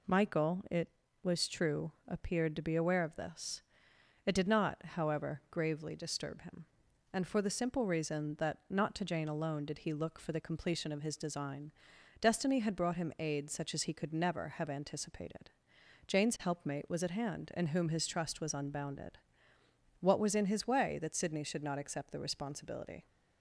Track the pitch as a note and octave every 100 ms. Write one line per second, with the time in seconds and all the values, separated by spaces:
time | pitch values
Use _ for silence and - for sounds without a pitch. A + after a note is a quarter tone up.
0 | - F#3 G#3 E3 D#3 F3+ - E3+ E3 _
1 | _ _ F3+ E3+ - - E3 D3+ D#3 -
2 | - F3 - E3+ D#3+ D#3 D#3+ D#3+ E3 F#3
3 | D#3+ - - E3 - - _ _ _ -
4 | - _ - F#3+ F#3 A3 F3 - D#3+ -
5 | D#3 D3+ C#3+ D3 _ F3 D#3+ D#3 D#3+ D#3
6 | E3 - C#3+ - F3+ - D#3+ _ _ _
7 | _ F#3+ F3 G#3+ G3+ - B3 C4+ G#3 E3
8 | D3+ D3+ D3+ D3+ D#3 - _ F#3+ G#3+ -
9 | F#3 E3 D3+ D3+ D#3+ D3+ D3 D3 D#3+ D3+
10 | D#3+ - - D#3+ - E3 F#3 E3 D#3+ D3
11 | D#3 D3 D#3 C#3+ C#3+ C#3 D3+ - - -
12 | - - A3+ A3 C4+ C4+ A3 F3+ F3 F3
13 | E3 - D#3+ D3 D3 - D#3+ D#3 - D#3
14 | D3+ D#3 F3 E3 E2 - D#3 C#3+ D3 F3+
15 | - - E2+ - - _ _ - - -
16 | - F#3+ A3 - F3+ F3 - C#3+ - E3+
17 | F3 F#3+ A#3 D#3 D#3 - E3+ F3 E3+ D#3+
18 | - F3+ D#3 - D#3 C#3+ C#3+ C#3+ C#3+ C#3
19 | - - _ _ - _ _ _ _ _
20 | F3+ G3 G#3 G#3 G3 G#3 - C4+ F3 D3
21 | D#3 - F3 D#3 C#3+ D3+ C#3+ C#3 C#3+ D3
22 | - C#3+ C#3+ - C#3 C#3+ - - - -
23 | - _ _ _